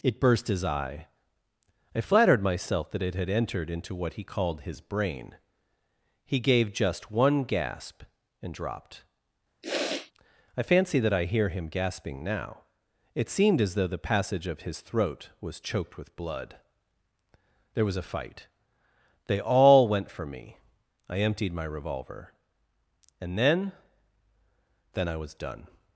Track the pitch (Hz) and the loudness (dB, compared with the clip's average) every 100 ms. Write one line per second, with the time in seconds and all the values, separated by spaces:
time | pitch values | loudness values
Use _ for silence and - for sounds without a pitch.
0 | 135 110 131 117 - 95 87 73 67 80 | 0 4 4 4 2 0 0 -2 -4 -8
1 | - _ _ _ _ _ _ _ _ 113 | -14 _ _ _ _ _ _ _ _ -6
2 | - 208 220 120 98 90 - 90 76 98 | 2 6 6 4 2 -2 0 -2 -2 -4
3 | 92 87 90 104 113 95 80 85 - 90 | -2 -2 0 0 0 -4 -4 -6 -6 -6
4 | 87 - 98 - 87 78 90 78 _ 101 | -6 -8 -8 -2 -2 -2 -8 -10 _ -4
5 | 101 67 55 - _ _ _ _ _ _ | -2 -4 -12 -18 _ _ _ _ _ _
6 | _ _ _ 135 135 123 110 - 98 85 | _ _ _ 0 4 4 2 2 0 0
7 | - 107 139 143 127 95 65 - - _ | -4 2 4 4 0 -2 -2 -6 -14 _
8 | - _ _ _ 90 80 76 50 _ - | -20 _ _ _ -12 -8 -8 -8 _ -20
9 | _ _ _ _ _ _ - - - - | _ _ _ _ _ _ -6 -4 -4 -6
10 | - _ _ _ _ - - 180 190 139 | -10 _ _ _ _ -6 2 2 4 2
11 | 110 95 87 113 101 87 82 92 92 - | 2 2 0 2 0 -2 -6 -4 -4 -4
12 | - 67 82 104 58 - _ _ _ _ | -10 -8 -4 -4 -6 -14 _ _ _ _
13 | _ - 117 - 208 156 101 98 92 87 | _ -6 -4 2 4 4 2 0 -2 -4
14 | - 107 - 92 87 78 87 80 - 117 | 0 0 0 -4 -4 -6 -8 -10 -4 0
15 | 92 69 - _ 87 - - 104 85 - | 0 -2 -16 _ -12 -10 -4 -4 -4 -12
16 | 76 - 82 69 60 - _ _ _ _ | -16 -10 -8 -8 -10 -16 _ _ _ _
17 | _ _ _ _ _ _ _ 120 107 92 | _ _ _ _ _ _ _ 0 0 0
18 | - 82 58 - - _ _ _ _ _ | -4 -8 -8 -14 -20 _ _ _ _ _
19 | _ _ - 101 107 127 139 139 117 101 | _ _ -4 -4 2 6 10 8 8 2
20 | 98 - 76 65 57 - _ _ _ _ | -2 -8 -10 -10 -14 -20 _ _ _ _
21 | - 92 107 104 98 85 78 76 76 69 | -6 0 0 0 -2 -4 -6 -6 -6 -6
22 | 64 53 - _ _ _ _ _ _ _ | -8 -14 -14 _ _ _ _ _ _ _
23 | _ _ 87 95 131 175 196 - _ _ | _ _ -6 2 2 2 -2 -10 _ _
24 | _ _ _ _ _ _ _ _ _ 104 | _ _ _ _ _ _ _ _ _ -4
25 | 85 80 78 - 71 55 - _ _ | -2 -4 -8 -8 -10 -10 -16 _ _